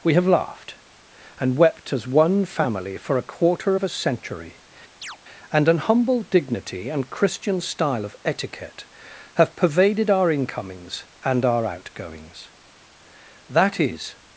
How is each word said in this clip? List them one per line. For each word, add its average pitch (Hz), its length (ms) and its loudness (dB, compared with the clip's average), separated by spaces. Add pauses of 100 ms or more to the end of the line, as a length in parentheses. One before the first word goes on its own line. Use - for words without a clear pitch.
We 165 120 4
have 180 120 4
laughed - 500 0 (600)
and 131 180 0
wept 160 360 2
as 120 140 -4
one 165 380 4
family 98 520 -4
for - 200 -2
a 123 60 -2
quarter 180 520 0
of 190 100 0
a 185 60 -2
century, 90 720 -6 (920)
and 151 160 4
an 165 100 4
humble 233 440 2
dignity 120 680 -2
and 139 220 -4
Christian 190 500 -2
style 135 440 -2
of 104 200 -10
etiquette - 600 -8 (500)
have - 200 4
pervaded 190 540 2
our 190 220 2
incomings 95 760 -6 (180)
and 127 220 2
our 120 200 2
outgoings. 85 840 -12 (1000)
That 180 320 2
is 101 380 -4 (180)